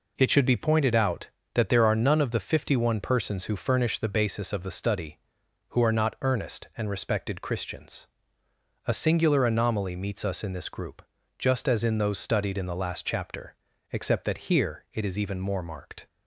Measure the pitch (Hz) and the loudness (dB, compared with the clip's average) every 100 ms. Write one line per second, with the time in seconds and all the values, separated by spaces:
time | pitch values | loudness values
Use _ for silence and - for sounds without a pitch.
0 | _ - 131 147 127 120 - 156 139 113 | _ 0 4 4 4 0 2 2 2 2
1 | 101 82 - _ _ - 113 120 113 110 | 2 -2 -10 _ _ 0 2 4 4 4
2 | 123 156 131 117 - 156 - 131 117 110 | 2 2 2 -2 0 -2 2 0 2 -2
3 | - 127 - 98 - 104 - 127 120 - | 0 0 0 -2 -2 -4 0 0 0 -2
4 | 107 107 104 - 98 98 92 - 120 98 | -2 0 0 0 0 -2 -2 0 0 -2
5 | 80 - _ _ _ _ _ 123 117 110 | -4 -12 _ _ _ _ _ 2 2 2
6 | 110 - 131 123 82 - - - 107 101 | 0 0 -2 0 -2 -6 -6 -6 -4 -2
7 | - 101 - 90 - 113 - - - - | -2 -2 -2 -8 -4 -4 -4 -10 -8 -8
8 | - _ _ _ _ _ _ _ - 113 | -8 _ _ _ _ _ _ _ 0 2
9 | 160 165 160 143 123 113 120 110 95 90 | 4 4 4 4 2 2 2 0 -2 -4
10 | 98 98 101 87 101 92 - - 85 - | -4 -2 0 0 -2 -4 -4 -6 -8 -10
11 | - _ _ _ 127 127 - 117 113 110 | -20 _ _ _ 0 0 0 2 2 2
12 | 104 101 - 107 101 95 90 90 90 90 | 0 0 0 0 0 -2 -4 -4 -4 -4
13 | - 101 90 - - _ _ _ _ 110 | -4 -4 -6 -12 -14 _ _ _ _ -2
14 | - 110 - 95 - 170 92 76 _ - | 0 2 0 -6 0 0 0 -4 _ -4
15 | 101 92 98 92 95 98 85 76 - - | -2 -2 -2 -2 -2 -4 -4 -10 -12 -18
16 | - _ | -18 _